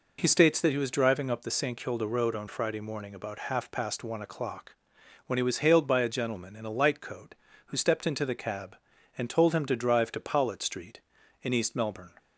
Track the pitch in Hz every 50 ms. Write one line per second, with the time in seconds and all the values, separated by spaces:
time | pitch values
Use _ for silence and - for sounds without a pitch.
0 | _ _ _ - - 165 - - 170 156 160 - - 160 135 143 139 127 - 143
1 | 131 131 135 131 139 131 120 - - 120 - - - 131 120 - - 131 120 113
2 | 113 104 117 123 120 117 110 107 104 104 - - 117 110 107 107 107 107 110 107
3 | 101 101 101 98 107 107 104 - - - 135 123 - - - - 117 107 - -
4 | - 113 113 104 107 - - - 123 104 95 98 - - - _ _ _ _ _
5 | - - - - _ - 127 127 123 127 120 - 147 156 165 165 147 131 131 127
6 | 123 117 107 127 117 113 110 92 90 95 104 110 110 110 110 120 139 151 143 -
7 | - - 104 92 107 - - _ _ _ - - _ _ - 135 - - 160 156
8 | - 170 143 - 147 131 120 - - 113 101 98 98 95 - _ _ _ _ _
9 | _ _ _ - 123 117 - - 165 170 160 160 147 127 135 113 117 123 120 117
10 | 113 - - - _ - - 147 135 117 98 - - - - 95 85 95 - -
11 | _ _ _ _ _ _ _ _ - 131 123 120 110 - _ 131 113 107 98 -
12 | 90 87 _ - _ _ _